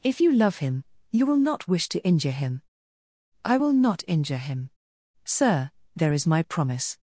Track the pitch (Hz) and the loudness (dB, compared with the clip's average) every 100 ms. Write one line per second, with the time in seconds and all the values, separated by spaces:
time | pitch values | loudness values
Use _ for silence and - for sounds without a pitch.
0 | 262 254 339 254 214 - 135 131 - - | -2 2 2 4 2 0 -4 -4 -8 -20
1 | _ 226 269 285 277 294 - 180 - - | _ 0 2 2 0 -2 -2 -2 -2 -2
2 | 185 170 139 135 131 131 _ _ _ _ | 2 2 0 -4 -6 -6 _ _ _ _
3 | _ _ _ _ - 262 294 269 254 180 | _ _ _ _ -2 0 2 4 2 0
4 | - 165 143 131 135 131 131 _ _ _ | -2 -2 0 -4 -6 -8 -8 _ _ _
5 | _ _ - - 262 156 131 _ - - | _ _ -8 0 2 2 -2 _ -20 -2
6 | 156 147 165 160 165 - 135 127 - - | 0 2 2 0 0 -2 -2 -4 -8 -12
7 | _ | _